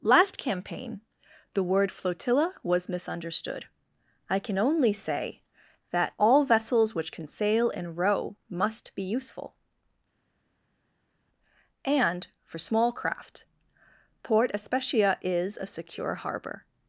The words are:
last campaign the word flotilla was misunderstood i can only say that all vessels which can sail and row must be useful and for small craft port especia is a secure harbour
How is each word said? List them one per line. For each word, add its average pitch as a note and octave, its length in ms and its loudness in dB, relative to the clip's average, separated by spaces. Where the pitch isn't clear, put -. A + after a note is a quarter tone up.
last D4 360 6
campaign F#3+ 600 -6
the G3 80 2
word F#3+ 300 2
flotilla B3+ 720 0
was F3 260 0
misunderstood E3+ 760 -4
i G3 80 2
can G3 180 -2
only B3+ 360 4
say C#3+ 480 -4
that F3 260 0
all B3+ 260 6
vessels B3 520 2
which D#3+ 160 -4
can D#3+ 160 -10
sail G#3+ 420 2
and F3 260 -6
row F#3+ 400 0
must G3 460 -2
be G3+ 80 -4
useful - 520 -6
and F#3+ 440 0
for - 160 -10
small A3+ 340 0
craft - 540 -8
port A#3 300 2
especia G#3+ 720 0
is F3+ 340 -2
a - 80 -8
secure - 480 -6
harbour - 540 -8